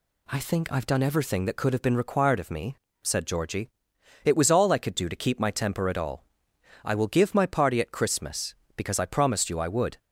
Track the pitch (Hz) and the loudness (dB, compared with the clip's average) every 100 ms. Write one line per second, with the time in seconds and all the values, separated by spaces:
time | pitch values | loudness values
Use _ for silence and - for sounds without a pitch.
0 | _ _ - 135 - 170 165 135 - 135 | _ _ -8 -8 -2 -2 0 -4 0 0
1 | 135 156 135 95 92 - 135 127 131 120 | 2 0 0 -2 -2 -2 -2 0 0 0
2 | 120 143 139 117 85 80 98 - _ _ | 0 2 2 2 -4 -6 -8 -10 _ _
3 | - 101 82 85 80 95 117 _ _ _ | -2 -2 -2 -4 -2 -6 -8 _ _ _
4 | _ - 151 143 - 165 202 143 - - | _ -2 2 4 6 6 6 2 0 -4
5 | 87 98 127 123 107 - 107 95 95 90 | -4 -2 -2 0 -2 0 -4 -2 -2 -2
6 | 76 65 _ _ _ _ _ - - 107 | -4 -8 _ _ _ _ _ -12 -4 0
7 | 107 165 202 208 185 - 139 123 - - | 2 4 4 2 2 2 2 2 -2 -2
8 | 113 - 71 - - - _ - 104 101 | -2 -2 -6 -8 -10 -12 _ -8 -4 -2
9 | 90 - 143 107 - 82 85 110 101 - | -2 0 0 0 -2 -2 -2 -2 -4 -6
10 | _ | _